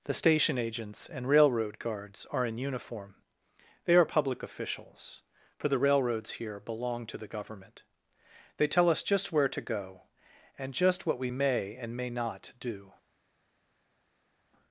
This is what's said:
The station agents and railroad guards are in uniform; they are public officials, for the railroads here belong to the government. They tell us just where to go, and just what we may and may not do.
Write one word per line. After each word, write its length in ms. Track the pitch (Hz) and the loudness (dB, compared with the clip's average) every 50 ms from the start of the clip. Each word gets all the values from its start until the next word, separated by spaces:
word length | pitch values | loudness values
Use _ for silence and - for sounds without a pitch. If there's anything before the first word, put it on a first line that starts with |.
| _ | _
The 80 | - 135 | -2 -2
station 420 | - - 165 160 156 - - 139 | 4 4 4 4 6 2 2 2
agents 500 | 127 117 113 110 - 110 104 101 - - | 0 -2 -4 -4 -6 -8 -8 -6 -6 -6
and 200 | - - 135 123 | -4 -4 -6 -2
railroad 500 | 131 143 151 151 143 123 117 110 104 104 | 4 6 6 6 6 6 0 -2 -4 -6
guards 480 | _ - 117 110 101 101 104 101 - - - | _ -6 -4 -4 -4 -8 -12 -12 -14 -10 -4
are 160 | - 131 123 | -2 -2 0
in 100 | 117 113 | -2 -2
uniform; 600 | 117 131 139 135 120 - - 120 107 98 104 - _ _ _ _ _ _ _ _ _ _ _ _ _ _ | -4 -4 -4 -6 -6 -8 -8 -10 -10 -10 -12 -16 _ _ _ _ _ _ _ _ _ _ _ _ _ _
they 120 | - 175 | 6 6
are 100 | 175 165 | 6 6
public 360 | - - 160 135 139 127 - | 6 4 2 2 2 -2 -2
officials, 840 | - - - - 117 - - - 98 101 - - - - - - _ _ _ _ _ _ _ _ | -6 -10 -6 -8 -6 -6 -6 -8 -10 -16 -12 -12 -10 -10 -10 -14 _ _ _ _ _ _ _ _
for 100 | - 143 | 0 0
the 100 | 139 123 | 2 4
railroads 520 | 131 139 143 139 127 120 117 110 107 - - - | 4 4 4 4 4 2 0 -2 -4 -6 -8 -6
here 180 | 117 107 104 101 | -6 -6 -6 -8
belong 480 | 110 - 113 113 120 123 120 120 117 - | -6 -8 -6 -4 -2 -4 -4 -4 -6 -8
to 100 | - 104 | -8 -10
the 100 | 110 101 | -10 -8
government. 540 | - 104 104 - 110 101 95 104 _ - _ _ _ _ _ _ _ _ _ _ - - - _ _ | -8 -8 -8 -8 -12 -14 -14 -20 _ -20 _ _ _ _ _ _ _ _ _ _ -20 -20 -20 _ _
They 100 | - 147 | 0 0
tell 220 | 147 - 180 175 175 | 4 4 4 6 6
us 140 | 156 - | 4 2
just 280 | - - 202 190 - - | 2 0 0 0 0 2
where 200 | 165 151 139 135 | 2 2 2 2
to 100 | - 147 | 0 -4
go, 440 | 117 - 117 104 95 95 95 92 - _ _ _ _ _ - - - _ _ - | -4 -4 -4 -4 -4 -8 -14 -18 -20 _ _ _ _ _ -20 -20 -20 _ _ -10
and 140 | 135 135 | -10 -6
just 340 | 131 - 180 185 180 - - | -2 2 2 2 2 2 -2
what 120 | 165 139 123 | -2 -2 0
we 120 | 131 127 | -2 -4
may 480 | 120 135 139 139 127 113 98 98 113 | 0 0 0 2 2 0 -2 -4 -6
and 200 | 131 127 113 117 | -8 -8 -8 -6
may 140 | 123 123 123 | -6 -6 -4
not 420 | 120 123 120 113 95 95 - - - _ | -4 -4 -4 -4 -6 -8 -14 -18 -16 _
do. 320 | - 123 107 98 101 95 - _ _ _ _ _ _ _ _ _ _ _ _ _ _ _ _ _ _ _ _ _ _ _ _ _ _ _ _ _ _ _ _ _ _ _ | -6 -6 -6 -6 -10 -18 -20 _ _ _ _ _ _ _ _ _ _ _ _ _ _ _ _ _ _ _ _ _ _ _ _ _ _ _ _ _ _ _ _ _ _ _